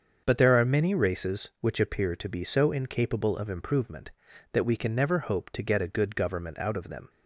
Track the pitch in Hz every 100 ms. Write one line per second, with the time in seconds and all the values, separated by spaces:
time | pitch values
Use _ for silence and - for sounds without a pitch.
0 | _ _ - 123 127 123 120 143 175 196
1 | 95 90 92 98 - _ - - 107 -
2 | 95 85 95 90 90 139 147 147 131 -
3 | 120 110 107 95 107 90 - 143 - 76
4 | - - _ - _ 113 104 117 113 113
5 | 143 175 - 95 - - 107 104 87 -
6 | 101 - 90 90 85 - 98 101 78 65
7 | - _